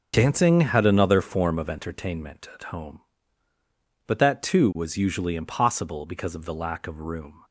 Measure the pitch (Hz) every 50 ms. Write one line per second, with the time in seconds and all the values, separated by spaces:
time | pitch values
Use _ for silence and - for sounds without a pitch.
0 | _ _ - 117 117 139 - - 180 170 170 170 156 123 113 120 104 107 98 101
1 | 98 92 98 95 - - - 98 90 85 82 82 78 78 80 90 - 90 82 -
2 | - 95 85 82 78 73 69 _ - - - - - - - 87 78 76 69 -
3 | _ _ _ _ _ _ _ _ _ _ _ _ _ _ _ _ _ _ _ _
4 | _ - 110 - 147 143 135 - - - - 190 147 104 87 82 85 82 - 98
5 | 98 95 87 95 90 87 85 82 78 - - - 123 120 - - - 82 80 76
6 | 76 82 92 - - 85 82 82 76 - 80 80 82 82 82 80 - - 78 78
7 | 78 80 82 80 76 73 78 _ _ _